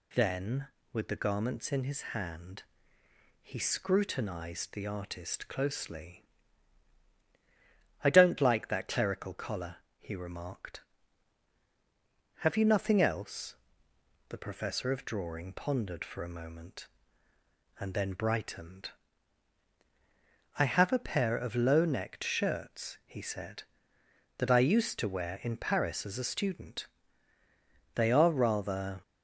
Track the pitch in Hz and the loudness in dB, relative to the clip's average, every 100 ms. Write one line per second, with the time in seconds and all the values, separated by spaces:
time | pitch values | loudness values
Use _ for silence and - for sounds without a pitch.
0 | _ 123 101 92 98 131 139 _ _ 113 | _ 2 2 0 -4 -4 -6 _ _ -4
1 | 107 101 107 101 113 120 - 139 131 139 | -4 -2 -2 0 -2 -4 -4 -4 -2 -6
2 | - 113 87 82 87 98 - _ _ _ | -6 -6 -6 -8 -12 -14 -16 _ _ _
3 | _ _ _ _ - 123 - - - 190 | _ _ _ _ -12 -6 -4 -4 2 2
4 | 196 - 104 87 85 85 - - 101 104 | 2 -2 -2 -4 -6 -8 -8 -6 -4 -4
5 | 95 - 85 - - - 139 - - 80 | -6 -10 -8 -10 -8 -2 -2 -4 -8 -10
6 | 82 - _ _ _ _ _ _ _ _ | -12 -18 _ _ _ _ _ _ _ _
7 | _ _ _ _ _ _ _ _ _ _ | _ _ _ _ _ _ _ _ _ _
8 | 143 180 180 - 131 117 - 95 - - | 8 8 8 6 4 4 0 -4 -2 0
9 | 104 95 95 92 - 101 87 90 _ _ | 0 0 -6 -8 -6 -6 -6 -10 _ _
10 | - 95 90 87 87 - - - _ _ | -8 -8 -6 -8 -10 -12 -16 -16 _ _
11 | _ _ _ _ _ _ _ _ _ _ | _ _ _ _ _ _ _ _ _ _
12 | _ _ _ - 160 214 214 214 - 208 | _ _ _ 0 0 4 4 4 6 6
13 | 131 82 104 - - - _ _ _ _ | 6 2 -8 -10 -12 -14 _ _ _ _
14 | _ _ _ 117 110 - 104 - 127 131 | _ _ _ -10 -8 -6 -6 -2 -2 -2
15 | - 107 85 82 90 - - 135 98 85 | -2 -4 -4 -6 -8 -6 0 0 0 -6
16 | - - 87 85 82 82 85 - - _ | -8 -8 -8 -8 -10 -10 -12 -14 -18 _
17 | _ _ _ _ _ _ _ - 98 98 | _ _ _ _ _ _ _ -8 -4 -2
18 | 98 92 110 113 - - 85 95 - - | -2 0 0 0 -4 -12 -12 -14 -16 -18
19 | _ _ _ _ _ _ _ _ _ _ | _ _ _ _ _ _ _ _ _ _
20 | _ _ _ _ _ - 135 - 180 254 | _ _ _ _ _ 0 2 6 4 4
21 | - 151 117 120 120 117 123 151 170 113 | 0 0 2 0 0 2 6 6 4 0
22 | - - - - 196 98 - - - - | -4 -6 -4 0 0 -2 -6 -14 -14 -14
23 | _ 107 - 95 87 104 - _ _ _ | _ -12 -8 -8 -10 -12 -18 _ _ _
24 | _ _ _ - 117 123 135 226 - - | _ _ _ -4 4 6 6 4 2 -2
25 | 104 95 87 95 120 117 - 196 92 - | -2 -2 -4 -4 -4 -4 -2 0 0 -4
26 | 104 107 127 - 202 - 82 - - _ | -8 -6 -6 -2 -4 -4 -10 -12 -14 _
27 | _ _ _ _ _ _ _ _ _ - | _ _ _ _ _ _ _ _ _ 0
28 | 113 127 170 147 117 107 101 95 98 92 | 2 6 4 6 4 4 0 -2 -4 -8
29 | _ _ | _ _